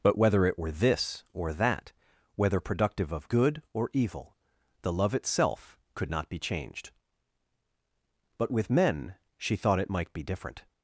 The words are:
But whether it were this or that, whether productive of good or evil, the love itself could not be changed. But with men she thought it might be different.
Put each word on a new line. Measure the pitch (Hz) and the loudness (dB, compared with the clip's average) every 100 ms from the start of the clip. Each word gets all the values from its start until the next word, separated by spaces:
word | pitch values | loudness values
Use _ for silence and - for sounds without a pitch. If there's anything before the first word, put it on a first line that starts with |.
But | 101 101 | 2 4
whether | 110 104 | 4 6
it | 92 - | 4 2
were | 80 | -6
this | 78 120 107 - - _ | 0 2 2 -4 -10 _
or | 87 82 | -6 -6
that, | 78 117 110 - _ _ _ _ - | -2 -2 -2 -10 _ _ _ _ 0
whether | 101 92 | 2 2
productive | - 90 107 - 80 | -2 0 0 0 -4
of | 78 - | -4 0
good | 120 135 151 _ | 2 2 0 _
or | 110 117 | -6 -2
evil, | 135 117 76 - _ _ _ _ _ | 0 -2 -4 -14 _ _ _ _ _
the | 92 | -4
love | 87 101 | 0 0
itself | 131 - - 113 - - _ _ | 0 -2 0 0 0 -14 _ _
could | - 76 | -8 -4
not | 80 76 | -4 -4
be | 87 | -8
changed. | - 85 65 - - _ _ _ _ _ _ _ _ _ _ _ _ _ _ - | -6 -6 -6 -14 -18 _ _ _ _ _ _ _ _ _ _ _ _ _ _ -4
But | 117 | -2
with | 117 104 | 0 2
men | 135 180 78 65 - _ _ | 2 2 0 -8 -14 _ _
she | - 107 | -4 0
thought | 110 95 | 2 2
it | - | 0
might | 92 85 | -4 -4
be | - | -8
different. | 76 92 - - _ _ | -8 -8 -8 -14 _ _